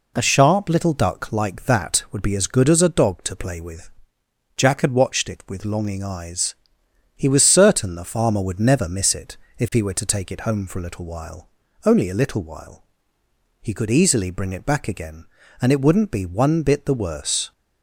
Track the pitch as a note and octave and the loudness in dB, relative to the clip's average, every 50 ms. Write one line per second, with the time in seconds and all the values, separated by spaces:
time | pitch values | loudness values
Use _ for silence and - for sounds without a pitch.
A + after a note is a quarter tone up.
0 | _ _ _ C3 - - - C#3+ C#3 D3 F3+ G3+ G3 - E3 E3 - E3+ D3 - | _ _ _ -2 0 2 6 6 6 6 6 2 0 -2 -2 0 0 0 0 2
1 | G#2 F#2 - - - - A2 G#2+ G#2+ G2+ F2 - - - B2 G2+ D#2+ - - - | 0 -2 -2 -4 -10 -6 -4 -2 -2 -4 -6 -6 0 2 2 2 2 -2 -4 -4
2 | - _ - G#2+ - G#2 G2 G2 F#2+ - - B2+ C3 C#3+ E3+ D#3+ F3+ F3 - - | -4 _ -8 -4 -2 -2 0 -2 -4 0 2 4 6 6 6 4 4 2 4 2
3 | C3+ G#2 F2 - _ - F#2+ - - F#2+ F2 E2+ E2 E2+ E2 E2 - - - - | 2 2 0 -4 _ -12 -10 -8 -10 -10 -8 -10 -12 -14 -14 -14 -18 -20 -20 -20
4 | - _ _ _ _ _ _ _ _ _ _ - - C3+ C#3 - - D3 B2 B2 | -20 _ _ _ _ _ _ _ _ _ _ 0 2 2 2 2 -2 0 2 2
5 | C3 - - - - - F#2 _ - - G2 F2+ - G#2 G#2 G#2+ G#2+ G#2 G2 F#2+ | 2 2 0 -6 -6 -6 -10 _ -12 -12 -12 -8 -6 -6 -4 -4 -4 -4 -6 -6
6 | G2 G2 F#2+ F2 F2 E2+ F2 F#2 - - - _ _ _ _ _ _ _ _ _ | -8 -8 -8 -10 -12 -12 -6 -6 -6 -6 -6 _ _ _ _ _ _ _ _ _
7 | _ _ _ _ - C#3 C3+ C#3+ - - - F3+ G3 G#3+ - - - F#2 E2+ E2+ | _ _ _ _ 0 2 4 4 4 6 6 8 8 6 6 2 -4 -6 -8 -10
8 | F2 - - A#2 A#2 A#2 G#2 G2+ F#2+ F#2+ F2+ F#2 A2 B2 C#3 B2+ F#2 E2 F2+ F#2+ | -12 -8 -4 0 0 0 0 0 -2 -4 -2 0 2 2 2 2 0 -4 -4 -2
9 | F#2 - - - - - - - - _ _ - B2 - - A#2 G#2 G2+ F#2 - | -2 -2 -2 -4 -8 -16 -20 -20 -20 _ _ -4 -4 0 0 0 0 0 -4 -4
10 | - - - G2+ F#2 - F#2+ - - A#2 A2 G#2 F#2+ F2+ - F#2+ F2 E2+ - - | -4 -4 -4 -4 -4 -8 -10 -6 -4 -4 -4 -4 -6 -6 -8 -8 -8 -8 -10 -12
11 | F2 E2 E2 E2 D#2+ D#2+ E2 E2 - _ _ _ _ _ _ _ - G#3+ A#3 G3+ | -12 -12 -10 -12 -12 -14 -16 -18 -20 _ _ _ _ _ _ _ 2 2 2 4
12 | A2+ F2 F#2 G#2 C3 - - - D#2+ D#2 D2+ - - - - _ _ _ _ _ | 2 -2 0 -2 -2 -2 -2 -8 -8 -8 -14 -16 -16 -18 -20 _ _ _ _ _
13 | _ _ _ _ _ _ _ _ _ _ _ _ - - G2 - A2+ G2+ A2+ D3+ | _ _ _ _ _ _ _ _ _ _ _ _ -8 -8 -6 -4 -2 2 4 4
14 | G3 F3 - A2+ F#2 F2+ F2+ - G2 F#2+ F#2+ F#2 - - D3 C#3 - - F#2 - | 4 4 4 2 0 -2 -4 -6 -6 -4 -6 -6 -2 -2 -2 -2 -2 -8 -8 -8
15 | E2 D#2+ D#2 D#2+ D#2+ _ _ _ _ _ _ - B2 B2 C#3+ C#3+ C3 D3 E3 G#3+ | -10 -12 -14 -18 -20 _ _ _ _ _ _ -2 2 2 2 4 4 4 4 4
16 | G#3+ G3 - G#2 F#2 E2+ F2 G2+ C3 D3 D#3+ E3 D3 C#3+ C#3+ - _ - C#3 A#2+ | 2 0 -2 -4 -4 -4 0 0 2 2 2 0 2 0 0 0 _ -4 -2 -2
17 | G2+ E2+ D#2 C#2+ C#2+ - - - - - _ _ _ _ _ _ | -2 -6 -6 -8 -6 -4 -4 -4 -6 -8 _ _ _ _ _ _